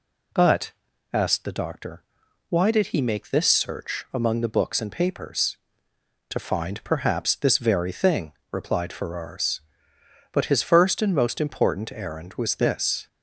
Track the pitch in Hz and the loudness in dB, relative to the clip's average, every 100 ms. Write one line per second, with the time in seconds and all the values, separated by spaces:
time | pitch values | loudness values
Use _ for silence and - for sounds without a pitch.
0 | _ _ _ - 175 90 - _ _ _ | _ _ _ 2 4 4 -2 _ _ _
1 | _ 107 92 - - 92 82 85 - 85 | _ 0 0 0 -4 -4 -6 -6 -12 -12
2 | _ _ _ _ _ 170 202 220 - 165 | _ _ _ _ _ 2 2 2 0 0
3 | 123 107 - 143 - - - 78 - - | 0 -2 0 0 4 2 0 -8 -6 -8
4 | - 127 117 117 117 110 90 - 107 - | -4 0 0 0 0 0 0 -2 -6 -2
5 | 180 - 82 - - - _ _ _ _ | -2 -2 -8 -4 -4 -6 _ _ _ _
6 | _ _ _ - - 87 85 107 - 139 | _ _ _ -6 -2 -2 -2 -6 -2 0
7 | 123 85 - - 135 - 117 92 90 - | 2 0 -2 0 2 2 4 2 0 2
8 | 190 139 78 _ _ 95 - 90 87 - | 2 2 -4 _ _ -8 -2 -2 -2 -6
9 | 90 87 82 85 - - _ _ _ _ | -6 -6 -8 -4 -4 -4 _ _ _ _
10 | _ _ _ 147 - 139 - 170 185 - | _ _ _ -4 2 0 4 4 4 0
11 | 202 170 120 - 151 - 107 82 113 - | 0 2 0 0 -4 2 0 2 -6 -6
12 | 92 78 87 - 113 - 160 - - - | -6 -6 -8 -6 -4 0 0 0 -4 -4
13 | - _ | -8 _